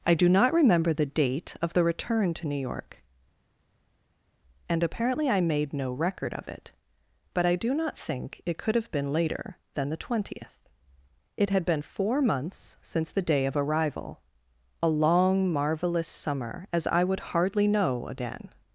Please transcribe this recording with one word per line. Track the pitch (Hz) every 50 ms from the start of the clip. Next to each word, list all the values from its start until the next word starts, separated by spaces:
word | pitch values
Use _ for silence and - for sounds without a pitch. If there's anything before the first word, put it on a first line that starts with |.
| _
I | 175 170
do | 156 180
not | 175 180 190 226 269 302
remember | 339 320 226 175 165 165 170 156
the | 147 151
date | 139 - 156 143 123 127 156 - - - -
of | - 165 -
the | 185 170
return | 170 165 - - - 226 226 208 175 160
to | - -
New | 147 147 143
York, | 135 127 127 127 - _ - - _ _ _ _ _ _ _ _ _ _ _ _ _ _ _ _ _ _ _ _ _ _ _ _ _ _ _ _ _ - _ _ _ -
and | 170 165
apparently | 165 160 - - 226 247 262 311 311 277
I | 214 190
made | 175 165 156 147 151 143
no | - 139 135 127
record | 127 131 160 185 - - - 117 -
of | - -
it; | - - - _ - _ _ _ _ _ _ _ _ _ _ _ _
but | _ 180 175
I | - 175
do | 175 - 233
not | 269 302 320 320 -
think | - - - 143 127 127 135 - - _
it | 175 165
could | - - 220 214
have | 233 220 -
been | - 143 143 139 143
later | 165 170 156 - - - - - _ _ _ _
than | 151 135
the | 143 156
twentieth. | - - - 240 220 196 - - - - - _ _ _ _ _ _ _ _ - - _ _ _ _ _ _ _
It | - 202 196
had | 196 190 165
been | - 160 147
four | 147 - - - 190 208 247 294
months | 285 220 147 127 135 175 - - - - - _
since | - - - 165 160 -
the | - 190
day | 180 - 151 139 131
of | 135 135
arrival, | 151 143 143 151 160 160 151 - - 52 - 156 _ _ _ _ _ _ _ _ _ _ _ _ _ -
a | 165
long, | 156 151 151 156 170 180 185 185 190 190 190 185
marvelous | 165 143 143 151 160 156 - 175 170 170 165
summer | - - - - 160 143 139 123 113 - - 180 - -
as | 170 160
I | - - 175 180
would | 185 190 190 - -
hardly | - 170 175 190 - 208 208
know | 208 208 208 190 143 127 123 -
again. | - 135 - 123 117 - - - 185 - _ _ _